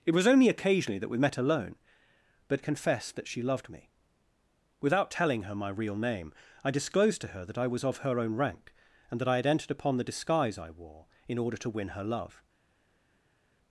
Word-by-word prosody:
"It 165 - +3
was 185 - +5
only 255 -1 +9
occasionally 190 - +2
that - - -6
we 120 - -2
met 140 0 +3
alone; 145 +6 +1 0.7
but - - 0
confessed - - -2
that - - -9
she 120 - -5
loved 130 -1 -2
me. - - -19 0.9
Without 185 +8 +3
telling 140 -11 +1
her 100 +2 -9
my 100 0 -4
real 105 0 -4
name, 105 -9 -3 0.3
I 135 - +1
disclosed 195 +9 +2
to - - -7
her 95 -2 -11
that 120 - -9
I 125 - +1
was 125 +2 -3
of 130 - -1
her 130 -3 -1
own 115 -2 -1
rank, - - -3 0.4
and 120 +1 -4
that 130 - 0
I 125 - +5
had 125 +1 0
entered 150 +1 +2
upon 140 -2 -1
the 120 - -3
disguise 150 -11 0
I 80 - -12
wore 80 -1 -19 0.2
in 120 - -4
order 120 -1 -2
to 120 - -5
win 110 -4 -5
her 100 +3 -8
love. 115 +1 -6
125 Hz, 205 wpm, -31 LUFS, 105-145 Hz, 0.9 s, only